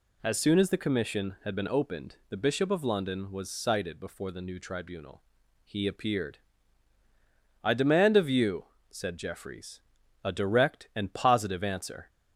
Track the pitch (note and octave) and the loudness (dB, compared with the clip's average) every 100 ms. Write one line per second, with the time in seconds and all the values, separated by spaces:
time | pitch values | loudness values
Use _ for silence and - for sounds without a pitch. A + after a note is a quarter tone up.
0 | _ _ A2+ A2 D3+ E3+ F#3+ F3+ D#3 B2+ | _ _ -4 0 4 4 4 0 2 2
1 | A2 G#2 G2 F#2 G#2 G2 G2+ C3+ - E2 | 2 -2 -4 -6 -6 -6 0 0 0 -6
2 | B1+ - _ G2+ C#3 - F#3+ F#3+ C3 G2+ | -10 -18 _ -2 -2 0 -2 0 0 0
3 | F#2+ F#2+ G2 F#2+ F#2 - A#2+ G#2+ F2 D#2 | -2 -6 -6 -8 -8 -4 0 0 -2 -10
4 | F#2+ - F#2+ F2+ F2+ F2+ - F#2 F2 E2+ | -14 -8 -8 -6 -8 -10 -8 -10 -8 -12
5 | C#2+ - _ _ _ _ _ G2+ G2 - | -14 -20 _ _ _ _ _ -2 -2 -2
6 | A2 G2+ D2+ - _ _ _ _ _ _ | -4 -2 -4 -10 _ _ _ _ _ _
7 | _ _ _ _ _ _ - A#2 C#3 D#3+ | _ _ _ _ _ _ 0 2 4 6
8 | G#3 G#3 D#3 C3 G#2+ F2 - _ _ - | 6 6 4 2 2 0 -10 _ _ -8
9 | F#2+ F2 F#2 - - A#1+ - - _ _ | -8 -6 -8 -8 -12 -14 -16 -20 _ _
10 | _ _ G2 F2+ G2 A#2 C#3+ - - A2 | _ _ -6 -2 2 4 4 0 -10 -6
11 | G2 - C3 B2 G#2 F2+ G2+ F#2 - - | -6 2 4 4 2 -4 -4 -4 -8 -14
12 | - _ _ | -16 _ _